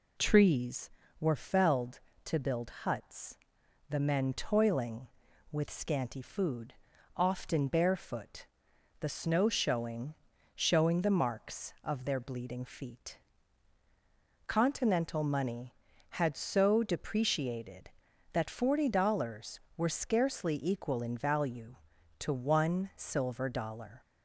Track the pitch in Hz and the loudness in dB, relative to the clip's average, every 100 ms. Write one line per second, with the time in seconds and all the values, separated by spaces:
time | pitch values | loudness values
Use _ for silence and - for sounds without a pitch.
0 | _ _ - 208 202 131 123 - - - | _ _ 6 8 8 4 -2 -8 -14 -20
1 | _ - 160 151 - 190 185 131 123 - | _ -2 0 0 0 4 4 2 -2 -10
2 | - _ - 156 135 120 120 - 190 117 | -20 _ -4 -2 0 -4 -6 -6 -2 -2
3 | _ - - - _ _ _ _ _ 143 | _ -16 -16 -18 _ _ _ _ _ -2
4 | 143 139 131 131 - 208 220 151 120 113 | 0 2 0 -2 0 2 4 2 -2 -8
5 | 131 _ _ _ - 147 147 - - 143 | -14 _ _ _ -8 -4 -4 -6 -4 -2
6 | 123 135 - - 180 120 117 - _ _ | -2 -8 -10 -4 -2 -4 -10 -18 _ _
7 | _ - 185 190 - 156 139 165 175 185 | _ -2 0 0 -2 0 2 2 2 0
8 | - 117 107 - - _ _ _ _ _ | -4 -8 -8 -18 -20 _ _ _ _ _
9 | 147 - 165 165 220 - - 120 117 117 | -8 -4 0 4 4 2 0 0 -2 -6
10 | 139 - _ _ _ - - 165 165 170 | -8 -10 _ _ _ -4 2 4 4 2
11 | 202 190 123 110 - - - - - 139 | 2 2 2 -2 -12 -12 -14 -10 -4 -4
12 | 131 135 120 123 123 123 123 - 127 120 | -2 -2 -4 -8 -6 -6 -8 -10 -12 -12
13 | - - _ _ _ _ _ _ _ _ | -16 -18 _ _ _ _ _ _ _ _
14 | _ _ _ _ - 214 254 - 233 180 | _ _ _ _ -2 2 2 2 2 2
15 | 165 156 147 139 131 120 123 _ _ _ | 0 -2 0 0 -2 -4 -10 _ _ _
16 | - - 165 - - 196 196 220 220 170 | -14 -2 0 0 -2 4 4 4 2 -2
17 | - 214 226 - 131 117 107 92 - - | -2 0 0 0 -2 -4 -8 -14 -18 -20
18 | _ _ - 170 160 - 247 294 285 190 | _ _ -4 -2 -2 0 0 2 2 2
19 | 196 208 117 107 - - - - 165 - | 2 0 -2 -6 -14 -16 -16 -2 -2 -2
20 | - 226 269 - 175 151 160 196 - 123 | 0 2 2 0 -2 -2 -2 -2 -2 -2
21 | 117 120 143 151 143 120 113 127 - _ | -2 -2 0 0 0 -4 -12 -18 -20 _
22 | - _ - 131 127 156 160 180 190 - | -20 _ -4 -2 2 2 4 0 -4 -10
23 | - 151 127 117 131 123 110 110 104 120 | -4 -2 -2 -2 -4 -4 -6 -8 -12 -16
24 | _ _ | _ _